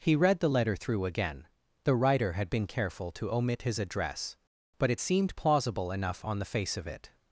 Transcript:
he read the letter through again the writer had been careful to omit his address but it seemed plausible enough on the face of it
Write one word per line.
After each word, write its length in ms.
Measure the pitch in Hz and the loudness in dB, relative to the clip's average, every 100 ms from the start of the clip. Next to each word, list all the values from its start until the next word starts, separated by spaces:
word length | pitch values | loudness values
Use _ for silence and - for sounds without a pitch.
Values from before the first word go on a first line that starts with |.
he 140 | - | 4
read 240 | 151 180 190 | 6 6 4
the 100 | 160 | 4
letter 300 | 131 113 98 | 4 2 0
through 260 | - 110 | 0 0
again 420 | 92 90 87 69 - _ _ _ | 0 0 -2 -4 -16 _ _ _
the 100 | - | 0
writer 380 | 123 131 139 104 | 4 4 2 0
had 180 | 85 98 | -2 -2
been 160 | 117 101 | -2 -2
careful 460 | - 95 - 90 | -2 -4 -4 -10
to 180 | - 107 | -6 -2
omit 340 | 120 123 120 | 0 0 -2
his 140 | 127 107 | -2 -4
address 600 | 95 104 78 - - - _ _ _ _ | -4 -4 -4 -6 -12 -14 _ _ _ _
but 120 | 131 | 0
it 120 | 120 | 0
seemed 360 | - 185 196 - | 0 0 0 0
plausible 540 | 160 151 127 101 90 | 2 2 2 -4 -4
enough 340 | 98 95 92 | -2 -2 -4
on 140 | 110 101 | -4 -4
the 160 | 101 | -2
face 240 | 113 95 - | -4 -4 -6
of 80 | 82 | -8
it 240 | - - _ _ | -12 -16 _ _